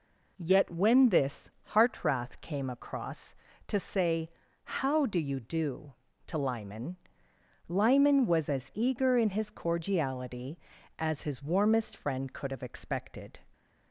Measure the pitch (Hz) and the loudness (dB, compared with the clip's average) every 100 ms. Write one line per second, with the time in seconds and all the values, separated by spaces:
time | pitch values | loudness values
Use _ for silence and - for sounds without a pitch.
0 | _ _ _ - 165 190 - 170 208 254 | _ _ _ -10 2 4 4 2 4 6
1 | 254 180 139 - - _ - 214 240 - | 6 6 2 -4 -18 _ -2 2 2 2
2 | 160 131 120 - - 143 135 120 - 123 | -2 -2 -4 -12 -6 -4 -4 -6 -8 -6
3 | 117 143 - - _ - - 202 - 196 | -6 -8 -14 -16 _ -20 -4 -4 -2 0
4 | 175 165 160 _ _ _ - - 269 311 | 2 0 -4 _ _ _ -10 -4 0 2
5 | 269 180 143 135 113 160 151 123 139 - | 2 0 0 -4 -2 -2 -2 -4 -12 -20
6 | _ _ - 160 139 120 101 107 135 180 | _ _ -6 -2 -2 -2 -6 -6 -6 -8
7 | _ _ _ _ _ _ - 180 220 277 | _ _ _ _ _ _ -4 0 4 4
8 | 285 277 220 165 156 139 - - 240 254 | 6 4 4 2 2 -4 -4 -2 -2 2
9 | 262 247 220 190 214 - 170 170 165 190 | 2 2 2 0 -6 -4 -2 -2 0 0
10 | 135 131 127 123 127 170 - - - - | 0 -2 -6 -8 -8 -10 -16 -20 -20 -4
11 | 160 151 156 135 143 185 214 220 220 - | -4 -2 -4 -6 -2 2 4 2 0 -6
12 | 147 131 135 - 139 135 123 - - 131 | -4 -2 -4 -6 -6 -6 -8 -10 -6 -6
13 | - - 104 - - _ _ _ _ | -6 -14 -12 -16 -20 _ _ _ _